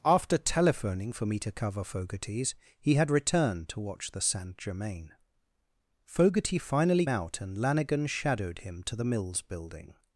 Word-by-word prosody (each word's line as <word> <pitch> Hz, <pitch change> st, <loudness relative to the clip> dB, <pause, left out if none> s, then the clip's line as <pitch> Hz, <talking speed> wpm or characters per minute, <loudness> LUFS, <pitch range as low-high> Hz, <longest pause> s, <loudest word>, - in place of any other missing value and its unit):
After 170 Hz, 0 st, +5 dB
telephoning 120 Hz, -, +2 dB
for 115 Hz, -, -4 dB
me 105 Hz, 0 st, -1 dB
to 110 Hz, -, -5 dB
cover 105 Hz, -3 st, -4 dB
Fogarty's, 100 Hz, +6 st, -4 dB, 0.2 s
he 150 Hz, 0 st, +4 dB
had 155 Hz, 0 st, +4 dB
returned 145 Hz, -, +2 dB
to -, -, -7 dB
watch 100 Hz, -2 st, -7 dB
the 95 Hz, -, -9 dB
Saint 90 Hz, -2 st, +1 dB
Germain. 95 Hz, -6 st, -8 dB, 0.9 s
Fogarty 190 Hz, +1 st, +3 dB
finally 175 Hz, +4 st, +3 dB
out 105 Hz, -11 st, -2 dB
and 95 Hz, -1 st, -9 dB
Lanagan 145 Hz, +4 st, +1 dB
shadowed 120 Hz, -, -2 dB
him 90 Hz, -1 st, -12 dB
to 115 Hz, -, -4 dB
the 120 Hz, -, -3 dB
Mills 100 Hz, -7 st, -1 dB
building. 80 Hz, -2 st, -13 dB
110 Hz, 155 wpm, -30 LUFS, 95-145 Hz, 0.9 s, After